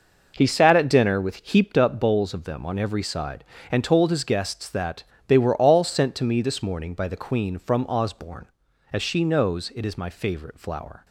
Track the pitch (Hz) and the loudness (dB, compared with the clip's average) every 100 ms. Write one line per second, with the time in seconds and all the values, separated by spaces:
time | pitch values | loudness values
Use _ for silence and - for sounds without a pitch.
0 | _ _ _ - 135 - 160 170 147 135 | _ _ _ 0 0 6 6 6 6 4
1 | 104 98 95 - - 196 202 143 127 127 | 4 2 -2 -8 2 2 4 2 2 0
2 | 113 107 98 90 80 73 76 98 104 104 | 0 0 -2 -6 -10 -10 -6 -4 -4 -4
3 | 98 85 73 67 _ - - 123 - 165 | -4 -6 -8 -10 _ -20 -4 -4 2 2
4 | 170 165 - 104 95 - - 98 87 - | 2 -2 -2 -2 -2 -10 -8 -6 -6 -8
5 | _ _ - 131 120 - 131 165 170 - | _ _ 4 4 4 4 6 6 2 -2
6 | 135 - 123 117 123 - 101 87 82 87 | -2 -2 -2 0 -2 -4 -6 -6 -6 -6
7 | 92 90 - 123 101 90 - 123 127 117 | -6 -6 -4 -2 -2 -6 -2 -2 0 -2
8 | 110 - 82 - - _ _ _ _ 104 | -4 -6 -16 -16 -18 _ _ _ _ -6
9 | - 170 165 160 104 87 - - 107 - | -4 -2 0 2 2 -2 -8 -8 -8 -6
10 | 90 - 107 82 73 - - 78 - - | -10 -6 -6 -6 -10 -14 -10 -10 -10 -20
11 | _ | _